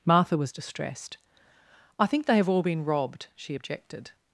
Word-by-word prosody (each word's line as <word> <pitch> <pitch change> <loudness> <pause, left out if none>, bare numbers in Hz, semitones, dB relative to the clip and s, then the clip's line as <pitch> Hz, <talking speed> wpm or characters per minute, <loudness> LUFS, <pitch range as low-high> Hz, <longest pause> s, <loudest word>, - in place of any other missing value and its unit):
Martha 170 0 +6
was 145 -4 -2
distressed. - - -9 0.8
"I 210 - +7
think 295 +6 0
they 245 -6 +6
have 200 -2 +4
all 185 -1 +3
been 165 -4 -1
robbed," 145 -4 -2
she - - -9
objected. - - -10
175 Hz, 165 wpm, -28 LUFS, 155-200 Hz, 0.8 s, I